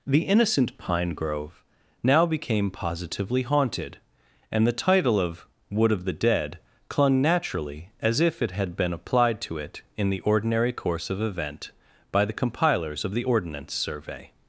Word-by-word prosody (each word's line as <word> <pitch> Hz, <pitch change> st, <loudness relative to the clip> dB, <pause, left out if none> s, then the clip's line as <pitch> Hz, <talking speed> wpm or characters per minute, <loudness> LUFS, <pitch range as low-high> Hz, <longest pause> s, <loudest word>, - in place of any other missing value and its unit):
The 145 Hz, +4 st, +4 dB
innocent 200 Hz, -, +3 dB
pine 85 Hz, -1 st, -1 dB
grove 75 Hz, +1 st, -5 dB, 0.4 s
now 140 Hz, +7 st, +6 dB
became 120 Hz, -, -1 dB
positively 90 Hz, +8 st, -3 dB
haunted, 140 Hz, -2 st, -1 dB, 0.5 s
and 110 Hz, 0 st, +3 dB
the 120 Hz, -, +3 dB
title 130 Hz, -, +3 dB
of 85 Hz, -2 st, -3 dB, 0.2 s
"Wood 110 Hz, +2 st, +3 dB
of 95 Hz, -4 st, -1 dB
the 95 Hz, -, -1 dB
Dead" -, -, +1 dB, 0.3 s
clung 135 Hz, -2 st, +3 dB
naturally 90 Hz, -, -1 dB
as 115 Hz, +3 st, +2 dB
if 165 Hz, -1 st, +2 dB
it 115 Hz, -5 st, 0 dB
had 95 Hz, -2 st, -3 dB
been 90 Hz, -1 st, 0 dB
applied 120 Hz, +5 st, +2 dB
to 80 Hz, -, -5 dB
it 75 Hz, -, -10 dB
in 100 Hz, -2 st, 0 dB
the 95 Hz, -1 st, -1 dB
ordinary 115 Hz, +3 st, +2 dB
course 85 Hz, -6 st, -3 dB
of 95 Hz, +2 st, -3 dB
event 85 Hz, -9 st, -4 dB, 0.4 s
by 100 Hz, +1 st, +4 dB
the 110 Hz, -, -5 dB
compilers 110 Hz, -, 0 dB
of 100 Hz, -, -3 dB
the 120 Hz, +2 st, -1 dB
Ordnance 90 Hz, -, -2 dB
Survey. 75 Hz, -1 st, -5 dB
105 Hz, 160 wpm, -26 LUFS, 85-125 Hz, 0.5 s, now